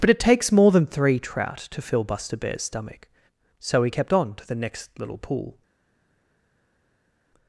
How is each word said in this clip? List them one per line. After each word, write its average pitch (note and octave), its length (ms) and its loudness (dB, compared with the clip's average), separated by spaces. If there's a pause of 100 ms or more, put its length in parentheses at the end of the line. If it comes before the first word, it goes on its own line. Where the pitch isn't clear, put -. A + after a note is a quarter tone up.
But G3+ 80 4
it A#3 100 4
takes A#3+ 320 4
more G3+ 200 8
than F3 160 4
three C#3 320 0
trout - 400 -6 (100)
to - 120 -10
fill A2+ 220 -2
Buster G#2+ 320 -6
Bear's - 280 -6
stomach, - 480 -10 (500)
so B2+ 240 0
he A#2+ 80 0
kept C3+ 240 -2
on D3 220 0
to - 120 -18
the - 80 -8
next - 440 -8
little A2 200 -10
pool. - 380 -8 (1900)